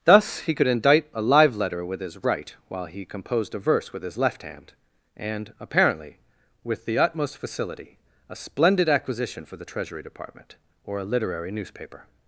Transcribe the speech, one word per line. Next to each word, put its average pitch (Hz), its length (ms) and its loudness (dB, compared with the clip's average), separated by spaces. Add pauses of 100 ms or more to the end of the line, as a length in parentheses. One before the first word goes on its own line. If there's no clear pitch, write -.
Thus, 208 340 8
he 160 160 -2
could 135 120 4
indite 139 460 4
a 110 80 -4
live 135 340 6
letter 90 300 -2
with 90 160 -6
his 92 220 -10
right 92 320 -2 (120)
while 92 180 -8
he 92 200 -12
composed 107 480 -4
a 107 60 -6
verse 120 340 -2
with 90 100 -8
his 90 140 -8
left 127 240 -2
hand, 73 320 -16 (420)
and, 107 440 -8
apparently, 113 600 0 (440)
with 117 220 -4
the 113 120 0
utmost 151 400 0
facility - 600 -8 (320)
a 92 60 -12
splendid 175 520 2
acquisition 123 580 -2
for 90 120 -14
the 82 80 -12
Treasury 87 360 -8
Department - 540 -16 (300)
or 101 140 -4
a 98 60 -4
literary 95 460 -2
newspaper! 98 540 -10 (220)